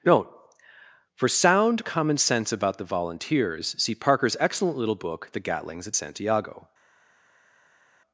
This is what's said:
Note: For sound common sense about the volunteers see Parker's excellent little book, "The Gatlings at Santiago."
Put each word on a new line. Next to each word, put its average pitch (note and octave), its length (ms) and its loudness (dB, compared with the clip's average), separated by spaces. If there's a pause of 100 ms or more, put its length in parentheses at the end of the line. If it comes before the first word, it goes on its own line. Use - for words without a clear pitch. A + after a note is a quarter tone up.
Note: - 460 2 (640)
For B2+ 120 0
sound G#3 580 4
common D3+ 320 0
sense A#2 340 0
about G2 280 0
the G2+ 40 -8
volunteers F2 920 -2
see - 160 -2
Parker's B2+ 460 2
excellent D#3+ 380 0
little A2 180 0
book, E2 380 -8
"The G2+ 80 -6
Gatlings E2+ 460 -6
at G#2+ 80 -6
Santiago." G2+ 760 -4 (1400)